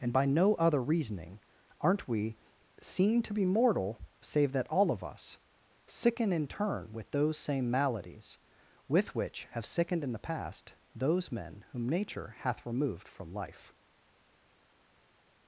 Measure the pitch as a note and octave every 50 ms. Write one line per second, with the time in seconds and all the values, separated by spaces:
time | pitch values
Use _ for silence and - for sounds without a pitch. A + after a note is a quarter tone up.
0 | C3+ B2 A#2+ C3 C#3 C#3 C#3 D#3+ F#3 G#3 G#3+ - E3 E3+ D3+ C3+ A#2+ C3+ D#3+ E3+
1 | C#3+ G#2+ G#2+ F2 E2 E2+ F#2+ A2 _ _ _ _ _ _ - _ - D#3+ - -
2 | - - A#2 G#2+ G#2 A2 G#2+ - - - _ _ _ _ _ - - - - -
3 | F#3 G#3 A3+ A#3+ A#3 - G#3 G#3+ G3 F3+ F#3+ A3 B3 A#3+ F3 A2+ F#2 G2 A#2 -
4 | - - _ _ - - - D3 D3 C3+ C3 C3 B2 - D3 F3+ G3+ E3+ A#2+ F#2
5 | F#2+ D2+ - - - - - - _ _ _ _ _ _ _ _ _ - - -
6 | - A#3+ A#3 - A#3 G3+ F3+ D#3+ D3+ C3+ - - G3+ G#3 C3+ G2 F2+ G2 G#2+ A2+
7 | A#2+ _ - C#3+ D3 D#3 D3+ - - - C#3 C3+ B2+ A#2+ B2 C3 C#3+ C3+ A#2 G2+
8 | - F2 D#2 G#2 - - - _ _ _ _ _ _ _ _ _ _ - C#3 E3+
9 | - - - A#2 G2+ F2 - - - - - A#2+ A2+ - - - E3+ - F3+ E3+
10 | D3+ C3 A#2 G#2 - - E3 C3+ F2 D#2+ - - - - - _ _ _ _ A2+
11 | B2+ C#3+ E3+ F#3 F3 - B2+ G#2 E2+ E2 E2 G#2 - - - B2 A#2 B2 D#3 F#3
12 | G#3 - - G2 D#2+ - A2 - - C3 A#2 - - - A2+ B2+ D3 B2+ F2+ F#2
13 | - - - - F#2 E2 F2+ G#2 F#2 - - - - - _ _ _ _ _ _
14 | _ _ _ _ _ _ _ _ _ _ _ _ _ _ _ _ _ _ _ _
15 | _ _ _ _ _ _ _ _ _